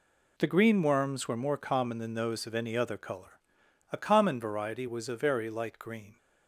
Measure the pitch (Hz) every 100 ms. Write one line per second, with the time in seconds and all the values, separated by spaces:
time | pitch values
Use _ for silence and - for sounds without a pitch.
0 | _ _ _ _ 151 160 226 208 151 139
1 | 139 135 - 120 139 143 - 131 120 113
2 | 113 113 117 110 117 113 117 117 117 104
3 | - 95 92 - _ _ _ _ _ -
4 | - 214 196 127 110 104 107 110 127 117
5 | 113 113 147 127 110 110 113 - 117 113
6 | 104 - _ _